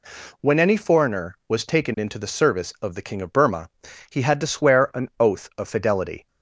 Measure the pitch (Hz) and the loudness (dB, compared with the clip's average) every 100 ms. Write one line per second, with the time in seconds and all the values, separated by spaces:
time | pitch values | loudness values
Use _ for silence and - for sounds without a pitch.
0 | - - - _ 135 151 175 214 - 165 | -20 -20 -20 _ 0 2 4 2 2 2
1 | 139 101 85 - _ 113 - 160 147 110 | 2 -2 -8 -14 _ -4 0 -2 0 -4
2 | 107 104 101 - 151 90 85 - 104 87 | -6 -8 -10 0 2 2 -8 -8 -8 -8
3 | - 101 90 135 143 85 90 _ - - | -10 -10 -2 2 2 0 -12 _ -20 -20
4 | - 151 131 143 151 - 147 131 139 127 | -8 -2 0 0 -2 0 4 4 2 -4
5 | 127 _ 113 90 - - 98 110 107 98 | -10 _ 0 0 -10 -12 -6 -2 0 -2
6 | 85 82 _ _ | -4 -10 _ _